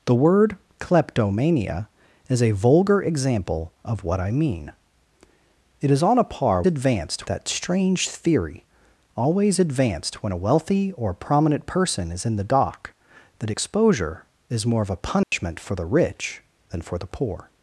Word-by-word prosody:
The 125 - +4
word 195 - +5 0.2
"kleptomania" 120 - +1 0.4
is 125 -1 0
a 110 -4 +3
vulgar 180 - +5
example 115 - -2
of 110 -4 -5
what 95 - -2
I 95 +3 -3
mean. 100 - -2 1.1
It 140 - +1
is 140 - +4
on 240 +8 +5
a 230 - +6
par - - 0
advanced 135 - 0
that - - -6
strange 185 0 0
theory, 145 - -1 0.5
always 195 +5 +2
advanced 135 - 0
when 105 -3 -3
a 90 0 -7
wealthy 190 - +1
or 110 -5 -3
prominent 145 - +1
person 170 - -1
is 90 +1 -7
in 115 -2 -1
the 100 - -3
dock, 135 +7 0 0.5
that 110 - -5
exposure 180 - 0 0.2
is 115 -2 -3
more 115 -2 +1
of 105 -2 -3
a 95 - -3
punishment 190 - -2
for 100 - -6
the 90 -3 -6
rich - - -1 0.3
than - - -7
for 90 - -7
the 100 +2 -10
poor. - - -7
130 Hz, 155 wpm, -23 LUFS, -, 1.1 s, a